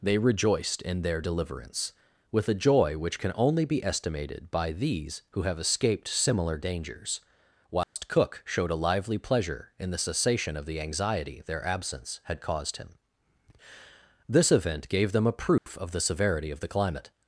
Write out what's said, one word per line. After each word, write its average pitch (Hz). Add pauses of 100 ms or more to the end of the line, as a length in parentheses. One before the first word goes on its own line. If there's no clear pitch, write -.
They 101
rejoiced 107
in 90
their 82
deliverance, 76 (380)
with 110
a 110
joy 95
which 80
can 92
only 151
be 143
estimated 76
by 82
these 82
who 95
have 85
escaped 104
similar 85
dangers, 80 (500)
whilst -
Cook -
showed 87
a 82
lively 92
pleasure 90
in 92
the 85
cessation 90
of 73
the 80
anxiety 80
their 80
absence -
had 80
caused 76
him. - (1400)
This 143
event 87
gave 98
them 110
a 117
proof -
of 90
the 85
severity 82
of 71
the -
climate." 95 (160)